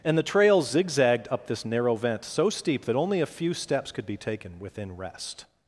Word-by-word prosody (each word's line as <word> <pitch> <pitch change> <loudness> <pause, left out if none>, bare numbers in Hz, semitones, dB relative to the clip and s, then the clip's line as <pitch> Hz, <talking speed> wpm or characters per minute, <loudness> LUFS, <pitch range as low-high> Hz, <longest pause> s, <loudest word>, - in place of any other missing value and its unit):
And 155 0 +2
the 160 - +3
trail 200 0 +6
zigzagged 135 -4 +2
up - - -4
this 115 - -5
narrow 120 +1 0
vent, 115 -1 -3
so 155 +6 +1
steep 140 - -2
that 115 - -1
only 185 0 +1
a - - +2
few 170 +4 -4
steps 140 -4 -3
could - - -9
be 105 - -7
taken 105 -5 -9
within 100 -1 -12
rest. 95 -1 -11
120 Hz, 210 wpm, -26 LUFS, 110-160 Hz, -, trail